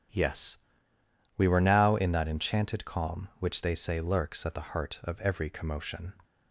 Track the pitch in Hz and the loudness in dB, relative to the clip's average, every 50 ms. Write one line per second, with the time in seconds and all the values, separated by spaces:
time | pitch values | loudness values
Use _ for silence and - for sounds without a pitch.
0 | _ _ - 95 85 69 67 - - - - - _ _ _ _ _ _ _ _ | _ _ 0 0 0 0 0 -2 -2 -2 -4 -8 _ _ _ _ _ _ _ _
1 | _ _ _ _ _ _ _ - 98 90 90 90 90 95 101 104 104 104 107 110 | _ _ _ _ _ _ _ 2 4 4 6 6 6 6 6 6 6 6 4 2
2 | 98 90 85 82 78 78 78 78 - - - 107 104 - - - - - - 90 | 2 0 0 0 0 -2 -2 -2 -2 0 0 0 0 0 -4 -6 -8 -6 -4 -4
3 | 82 80 82 87 95 - _ _ 92 87 - - - 87 85 - - - 85 82 | -4 -2 -4 -8 -10 -12 _ _ -4 -2 -2 -2 -2 -2 0 0 0 -2 -2 -2
4 | 80 87 95 92 76 - - - - 82 - - 78 - - 82 73 - - - | 0 0 0 0 0 -2 -4 -4 -4 -4 -4 -6 -10 -4 -4 -4 -4 -4 -8 -8
5 | - 85 82 - - 101 95 - 80 78 - - - 80 76 76 - - - - | -8 -8 -8 -2 -2 -2 0 0 -6 -6 -6 -6 -6 -4 -4 -4 -6 -8 -10 -10
6 | 85 90 - - _ _ _ _ _ _ | -10 -12 -14 -16 _ _ _ _ _ _